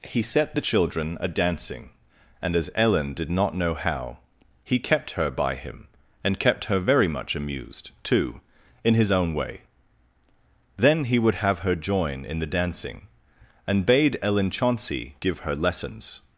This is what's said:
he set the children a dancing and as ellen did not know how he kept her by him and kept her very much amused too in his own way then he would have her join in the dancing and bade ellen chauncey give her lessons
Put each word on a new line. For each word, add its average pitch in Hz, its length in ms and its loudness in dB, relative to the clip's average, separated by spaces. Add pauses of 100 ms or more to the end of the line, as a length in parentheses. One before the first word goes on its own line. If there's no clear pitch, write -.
he 117 160 -2
set - 320 0
the 147 60 2
children 82 600 0
a 95 80 -2
dancing 87 600 -2 (500)
and 87 140 -2
as 82 200 0
ellen 90 380 2
did 73 160 -6
not 92 260 0
know 85 200 0
how 65 440 -6 (440)
he 123 160 0
kept - 320 0
her 80 180 0
by 67 260 0
him 58 320 -12 (360)
and 98 160 0
kept - 260 2
her 98 140 2
very 110 280 4
much 71 280 -4
amused 69 560 -8 (120)
too - 380 0 (420)
in 117 120 4
his 110 160 4
own 87 240 2
way 67 280 -6 (1120)
then 143 280 4
he 117 140 2
would 113 160 4
have 98 260 0
her 92 140 2
join 78 500 -2
in 80 140 -4
the 80 80 -2
dancing 87 600 -4 (600)
and 98 180 2
bade 135 380 4
ellen 101 280 2
chauncey 76 720 -2
give 92 200 0
her 73 140 -2
lessons 85 680 -2 (160)